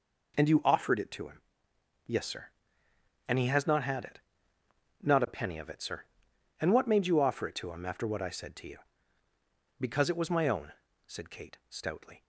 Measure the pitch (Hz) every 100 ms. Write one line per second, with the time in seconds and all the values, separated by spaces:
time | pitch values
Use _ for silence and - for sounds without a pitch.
0 | _ _ _ - 147 156 - 156 - 113
1 | - - 76 - _ _ _ _ _ _
2 | - 110 - - - _ _ _ _ _
3 | _ _ - 127 123 143 143 151 131 135
4 | - - _ _ _ _ _ _ _ _
5 | 156 139 123 - 104 80 76 - - 90
6 | - _ _ _ _ _ 160 233 233 214
7 | 180 160 135 - 82 - 90 85 90 90
8 | 113 107 92 - 76 - 80 67 _ _
9 | _ _ _ _ _ _ _ _ 127 147
10 | 143 165 165 170 151 90 73 - _ _
11 | _ - 85 - 76 - _ - 90 76
12 | - -